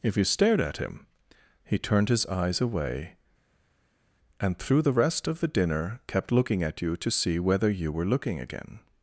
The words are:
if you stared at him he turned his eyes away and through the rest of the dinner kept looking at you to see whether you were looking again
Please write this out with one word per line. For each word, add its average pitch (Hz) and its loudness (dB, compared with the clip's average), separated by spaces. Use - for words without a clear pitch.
if 110 0
you 101 4
stared 202 2
at 76 -4
him - -8
he - 0
turned 104 2
his 117 2
eyes 90 -2
away 78 -4
and 92 0
through 147 2
the 147 4
rest 131 2
of 160 -4
the 160 0
dinner 87 0
kept 95 -2
looking 120 2
at 78 -4
you 82 -2
to 113 -4
see 85 0
whether 95 2
you 85 -2
were 82 -2
looking 104 -2
again - -12